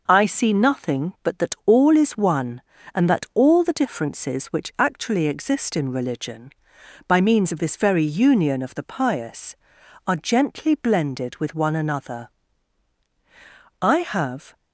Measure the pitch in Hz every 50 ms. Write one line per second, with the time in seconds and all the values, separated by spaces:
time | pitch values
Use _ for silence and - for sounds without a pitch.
0 | _ - 185 196 214 208 - - 247 220 208 196 220 269 269 - - - 139 135
1 | 147 180 - _ _ - 185 _ 170 - - _ _ - 220 247 277 302 320 311
2 | 302 - - 220 208 190 156 139 127 120 120 127 _ _ _ _ - - _ 190
3 | 175 175 180 - - _ _ 214 254 294 330 349 339 339 311 - 294 - - -
4 | 156 143 - - - 139 131 135 - - - 156 - - _ - 277 285 277 -
5 | - - 220 180 156 151 143 147 - - 277 277 - - - 170 139 131 127 131
6 | 123 127 120 - - - 110 113 120 131 _ _ _ _ _ - - - - -
7 | _ - 180 185 185 220 226 220 190 170 175 151 165 151 - _ - 202 196 170
8 | 156 151 147 175 247 285 277 214 160 147 135 131 131 123 - - - - - -
9 | 262 247 190 127 117 113 - - - - - _ _ _ _ _ - - - -
10 | _ - 185 156 - - 233 247 285 - _ - - 311 302 - - 240 214 175
11 | 151 143 127 - 131 123 - - 160 147 - 156 156 156 156 160 156 151 147 139
12 | _ - 123 117 117 - _ _ _ _ _ _ _ _ _ _ _ _ _ _
13 | _ _ _ _ _ _ _ - - - - - _ _ _ _ - 196 262 339
14 | 349 - - 196 151 127 123 147 - - _ _ _ _